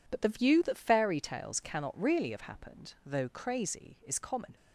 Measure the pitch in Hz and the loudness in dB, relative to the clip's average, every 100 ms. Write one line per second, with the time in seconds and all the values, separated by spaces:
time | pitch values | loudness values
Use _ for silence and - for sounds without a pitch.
0 | _ - 220 220 247 320 - - - 226 | _ 0 0 4 6 6 4 -2 4 6
1 | 214 156 - 123 - - - 156 147 - | 6 0 -2 -8 -4 -6 -4 -4 -4 0
2 | 233 339 151 104 - - - - - - | 2 2 0 -6 -10 -12 -14 -14 -16 -16
3 | 139 139 127 - - 254 196 - - - | -4 -2 -2 -4 -4 -2 -2 -6 -12 -18
4 | - - - 254 - - - | -8 -6 -4 -6 -6 -16 -20